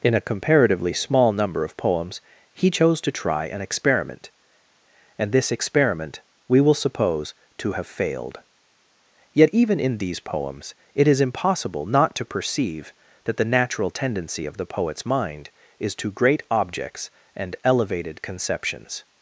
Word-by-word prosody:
In 120 -1 +4
a 110 - +2
comparatively 105 - +3
small 130 -4 +4
number 105 -4 -1
of - - -8
poems 85 0 -2 0.3
he 185 0 +2
chose 165 -1 +4
to 140 - -1
try 80 - -2
an 100 +5 -7
experiment; 95 - -1 0.9
and 105 -1 -2
this 130 -1 +3
experiment 115 - 0 0.3
we 130 +2 +6
will 150 +1 +6
suppose 80 - -1 0.2
to - - -3
have - - -6
failed. - - -5 1.0
Yet 155 +1 +8
even 225 -3 +4
in 130 -3 -1
these 90 -5 -5
poems 70 0 -7 0.2
it 145 +1 +4
is 145 -2 +6
impossible 140 - -1
not - - +4
to - - -5
perceive 80 -2 -4 0.3
that - - -3
the 110 - 0
natural 125 -1 +2
tendency 100 - -4
of - - -9
the - - -5
poet's - - -5
mind 100 - -3 0.3
is - - -4
to 105 - -5
great 130 +9 +3
objects - - -3 0.2
and 95 -2 -7
elevated 95 -11 +1
conceptions. 95 -2 -5
115 Hz, 150 wpm, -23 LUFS, 90-140 Hz, 1.0 s, Yet